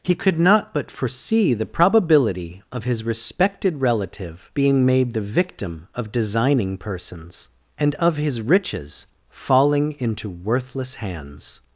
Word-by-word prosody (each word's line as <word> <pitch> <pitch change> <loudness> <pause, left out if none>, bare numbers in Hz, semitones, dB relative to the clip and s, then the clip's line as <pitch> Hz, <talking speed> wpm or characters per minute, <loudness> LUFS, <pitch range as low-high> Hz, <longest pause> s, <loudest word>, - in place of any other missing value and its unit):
He 180 - +2
could 190 -3 +1
not 200 +5 +4
but 150 - -3
foresee 135 - +1
the 110 -1 -2
probability 145 - +3
of 125 -3 -6
his 120 -2 -2
respected 160 - -1
relative 100 -7 -3
being 140 -2 +3
made 130 -2 +2
the 110 - -1
victim 100 - -3
of 115 -4 -6
designing 115 -2 +1
persons, 90 -6 -9 0.3
and 145 -1 +1
of 170 0 +1
his 145 -6 -1
riches 115 - -1 0.2
falling 145 +3 +2
into 110 -4 -3
worthless 125 +8 -4
hands. 80 -8 -10
125 Hz, 135 wpm, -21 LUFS, 100-150 Hz, 0.3 s, not